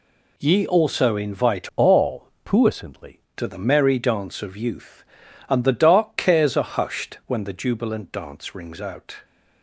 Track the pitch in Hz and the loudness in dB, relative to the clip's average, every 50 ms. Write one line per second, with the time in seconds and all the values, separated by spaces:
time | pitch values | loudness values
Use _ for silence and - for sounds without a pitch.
0 | _ _ _ _ _ _ _ _ - 147 180 208 - - 180 175 160 143 - - | _ _ _ _ _ _ _ _ 0 2 2 2 2 2 2 2 2 2 2 2
1 | 139 120 107 104 104 104 98 98 123 120 104 92 - - _ - 127 175 196 143 | 0 2 2 0 -4 -4 -4 0 0 0 0 0 -8 -8 _ 2 4 4 6 4
2 | 82 71 - 127 _ _ _ _ _ - - 226 262 - - - - 76 67 _ | 2 0 -4 -10 _ _ _ _ _ 0 2 4 4 2 2 -2 -14 -14 -16 _
3 | - 71 - _ _ _ _ - 120 110 98 92 98 120 143 151 139 135 135 123 | -20 -20 -20 _ _ _ _ -8 -8 -8 -6 -4 0 2 4 4 4 4 2 2
4 | 120 127 113 104 98 95 - - - 95 92 104 113 120 101 - - - - - | 0 0 0 0 -4 -8 -10 -10 -10 -10 -8 -6 -6 -6 -6 -8 -14 -20 -20 -20
5 | _ _ _ - - - - - - - 135 127 117 135 123 - 160 160 175 208 | _ _ _ -20 -20 -20 -20 -20 -4 -2 -2 2 2 0 2 4 6 6 6 6
6 | 220 - _ - - 185 175 160 156 139 - 156 120 - - - 95 - - - | 4 0 _ -2 2 2 4 4 4 2 0 -2 -4 -2 -4 -4 -4 -4 -6 -10
7 | - - - - _ - 127 110 101 98 95 - - 127 120 110 117 110 110 110 | -10 -12 -14 -20 _ -6 -4 -4 -4 -6 -8 -6 -4 -4 -4 -2 -4 -6 -6 -6
8 | 101 - - 101 82 73 71 - - - - 95 85 82 80 - 104 98 87 - | -8 -8 -10 -10 -10 -10 -14 -14 -16 -14 -12 -12 -12 -12 -12 -10 -10 -10 -10 -12
9 | _ - - - - _ _ _ _ _ _ _ | _ -18 -20 -20 -20 _ _ _ _ _ _ _